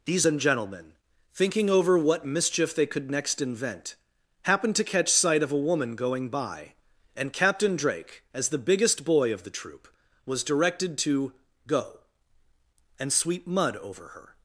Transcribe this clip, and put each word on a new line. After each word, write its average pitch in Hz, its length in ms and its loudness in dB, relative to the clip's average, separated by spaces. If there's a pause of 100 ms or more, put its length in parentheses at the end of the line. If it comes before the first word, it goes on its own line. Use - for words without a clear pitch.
These 175 200 0
and 151 140 4
gentlemen, 104 540 -2 (400)
thinking 202 360 2
over 185 280 6
what 160 280 2
mischief 160 500 0
they 151 100 4
could 143 240 -6
next 143 320 -2
invent, 120 540 -6 (480)
happened 202 320 2
to 214 80 0
catch 180 260 0
sight 156 320 4
of 139 100 0
a 147 60 0
woman 143 380 0
going 127 340 -4
by, 104 440 -8 (420)
and 135 180 -6
Captain 190 420 2
Drake, 127 480 -4 (100)
as 131 160 -4
the 151 100 -2
biggest 190 440 2
boy 139 300 4
of 92 100 -8
the 101 60 -12
troop, - 380 -14 (400)
was 127 160 -4
directed 170 560 0
to" 139 340 0 (320)
go - 360 -4 (1000)
and 135 120 -4
sweep 175 360 -2
mud 175 300 0
over 87 320 -14
her." - 360 -20